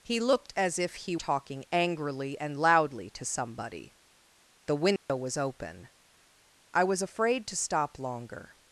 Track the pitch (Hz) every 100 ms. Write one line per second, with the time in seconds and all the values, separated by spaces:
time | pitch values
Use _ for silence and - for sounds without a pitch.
0 | - 233 233 254 - - 190 175 175 -
1 | - 170 - 139 - 135 - 175 175 165
2 | 147 135 139 139 151 143 165 165 151 123
3 | 95 - 135 - 117 113 113 85 - _
4 | _ _ _ _ _ _ - 147 180 202
5 | - 131 131 151 139 131 82 90 117 _
6 | _ _ _ _ _ _ _ 170 185 190
7 | 190 - 226 254 214 185 - 170 147 -
8 | 131 120 120 107 - - _